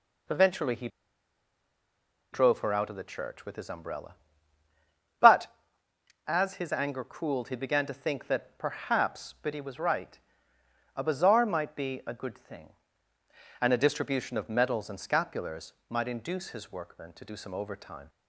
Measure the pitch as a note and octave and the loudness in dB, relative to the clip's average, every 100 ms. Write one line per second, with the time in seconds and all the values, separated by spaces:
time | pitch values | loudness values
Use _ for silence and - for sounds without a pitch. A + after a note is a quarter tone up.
0 | _ _ _ D3+ F#3+ F3+ C#3 A#2 A#2+ _ | _ _ _ 4 4 4 -2 -2 -6 _
1 | _ _ _ _ _ _ _ _ _ _ | _ _ _ _ _ _ _ _ _ _
2 | _ _ _ - B2+ A2+ A2 G#2 G#2+ G2 | _ _ _ 4 4 6 0 0 -2 -6
3 | F2+ - B1 - - G2 F#2 E2+ E2 D2+ | -10 -8 -8 -8 -12 -12 -10 -10 -8 -10
4 | E2 - _ _ _ _ _ _ _ _ | -10 -20 _ _ _ _ _ _ _ _
5 | _ _ A#3 F#3+ - _ _ _ _ _ | _ _ 10 10 2 _ _ _ _ _
6 | _ _ - E3+ F#3+ - E3+ C#3 C#3+ C3 | _ _ -2 0 0 -2 -4 -2 -2 -4
7 | A#2+ - D#3+ C3 A#2+ A#2+ C3 C#3+ C#3 C#3 | -10 -6 -2 -2 -2 -6 0 0 0 -4
8 | D#3 C#3 - C3 - _ C#3+ - - A3+ | -4 -4 -2 -4 -4 _ -6 -6 -2 0
9 | A#2 - - - D#3 D3 C#3 B2+ E3+ A#2 | 0 -2 -18 -8 -6 -6 -10 -4 -2 -2
10 | F#2 - _ _ _ _ _ _ _ - | -4 -20 _ _ _ _ _ _ _ -2
11 | C#3 C3+ F3+ A3+ A#3 E3 D3+ - C3+ C3 | -2 4 6 6 4 0 -2 -4 -4 -4
12 | - A#2+ B2+ - - G2 D#2+ _ _ _ | -8 -8 -8 -10 -16 -18 -18 _ _ _
13 | _ _ _ - - - B2 A#2+ B2+ - | _ _ _ -20 -20 0 2 6 4 2
14 | C3+ C3+ - A#2 G2 A2+ B2 A2+ G#2 G2 | -2 -2 -2 -6 -2 0 2 0 -6 -12
15 | - D3+ E3+ A#2 E2+ D#2+ - _ _ A#2 | 0 0 0 -6 -6 -8 -12 _ _ -4
16 | A#2 A#2+ C3+ F3+ F#3 A#2 - F#2 F2 - | -2 -6 -6 -8 -8 -12 -10 -10 -12 -14
17 | E2+ - G2 G#2+ G2+ F#2 G#2 G2 - D#2 | -16 -16 -14 -12 -8 -6 -6 -8 -10 -14
18 | C#2+ _ | -16 _